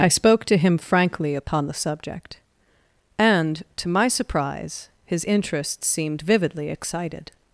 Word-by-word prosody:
I 185 - +7
spoke 225 +7 +5
to 210 - +4
him 175 -1 +3
frankly 170 -4 +1
upon 145 +1 -3
the - - -9
subject; 155 -1 -7 0.8
and, 180 -6 +3
to - - -5
my 195 +7 +3
surprise, 255 0 -3 0.2
his 170 -2 -3
interest 190 -8 -2
seemed 155 -2 0
vividly 160 -6 0
excited. 165 -1 -7
170 Hz, 135 wpm, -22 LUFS, 155-200 Hz, 0.8 s, I